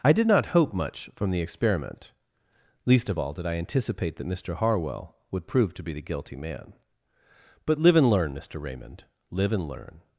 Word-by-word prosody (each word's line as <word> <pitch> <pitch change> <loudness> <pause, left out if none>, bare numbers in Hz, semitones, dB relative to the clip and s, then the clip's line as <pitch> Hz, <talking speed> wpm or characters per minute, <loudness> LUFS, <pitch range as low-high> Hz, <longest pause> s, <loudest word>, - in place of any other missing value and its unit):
I 145 +4 +8
did 230 +5 +3
not 210 -4 +5
hope 165 -9 +4
much 95 - -5
from 100 - -2
the 90 -2 0
experiment; 85 - -2 0.8
least 125 -1 +6
of 100 -5 -2
all 70 - -3
did 90 +3 -8
I 85 0 -2
anticipate 95 - -2
that - - -8
Mister 90 -1 -5
Harwell 105 -4 -2
would 95 -2 -5
prove 110 -9 +2
to 90 - -11
be 80 - -5
the 75 - -7
guilty 70 - -8
man 80 +3 -9 0.9
but 155 -1 +2
live 165 +1 +8
and 135 -6 +7
learn, 90 -9 +2
Mister 70 - -9
Raymond, 65 -4 -11 0.3
live 95 +4 0
and 90 -8 -1
learn." 65 - -12
95 Hz, 195 wpm, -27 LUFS, 80-125 Hz, 0.9 s, I